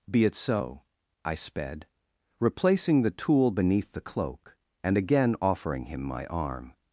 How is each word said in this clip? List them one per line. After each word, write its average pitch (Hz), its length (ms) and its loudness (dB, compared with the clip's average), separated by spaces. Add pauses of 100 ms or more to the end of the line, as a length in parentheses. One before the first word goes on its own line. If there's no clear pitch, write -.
"Be 110 160 4
it 104 100 2
so," 69 480 -4 (420)
I 82 100 -4
sped, 76 500 -10 (540)
replacing 165 640 2
the 110 100 2
tool 135 400 2
beneath 98 420 0
the - 80 -10
cloak - 540 -8 (280)
and 95 140 2
again 120 440 2
offering 80 440 -2
him 67 160 -8
my 65 260 -6
arm. 65 460 -6 (200)